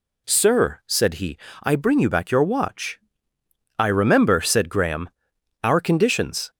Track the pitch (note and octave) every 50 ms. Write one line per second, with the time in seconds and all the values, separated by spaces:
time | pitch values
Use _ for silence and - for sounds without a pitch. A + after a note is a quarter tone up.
0 | _ _ _ _ _ - - - - G#3 B3 A#3+ A2+ C#2+ C#2+ - _ - - -
1 | A#2+ F#2+ D#2 D#2 F#2+ E2 C#2+ _ - - - - - C3+ D3 C#3+ C#3+ A#3 D4 C#4+
2 | E3 G2+ F2 E2+ F2 - B2 C3 D3 F3+ A#3+ C#4 - - - - - - - _
3 | _ _ _ _ _ _ _ _ _ _ _ _ _ _ _ - A2 G#2+ G2+ G2
4 | G2+ A#2 E3 C4+ A#3+ - F#2+ E2 - - - A2+ F#2 D#2+ - G2+ F2 E2 D#2 D#2
5 | E2+ - _ _ _ _ _ _ _ _ _ _ - A2+ C#3 E3+ - - E3+ D#3
6 | G3 B3 - - F2 C2 - - - - _